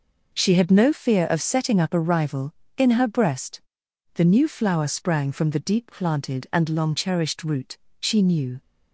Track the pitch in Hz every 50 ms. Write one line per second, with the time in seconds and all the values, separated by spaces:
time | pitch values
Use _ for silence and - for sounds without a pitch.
0 | _ _ _ _ _ _ _ - - 202 180 180 190 170 190 196 226 285 311 -
1 | - 247 220 185 165 - 165 156 - - - 262 - - 220 185 160 - - 175
2 | 160 165 175 165 151 147 - 135 135 151 _ - - _ _ - 269 247 233 233
3 | 254 220 214 247 220 160 135 131 - - - - _ _ _ _ _ _ _ _
4 | _ _ _ - 170 175 190 240 302 311 - - 226 202 175 160 151 147 - -
5 | _ 185 165 147 139 139 139 - 165 156 147 147 - - 202 233 - _ - -
6 | 185 170 156 143 - - 135 131 - - - 175 165 151 160 165 160 156 151 -
7 | - 190 185 175 160 147 - - - 156 151 135 131 _ - _ _ _ _ _
8 | - - 226 214 190 180 175 156 135 123 127 139 _ _ _ _ _ _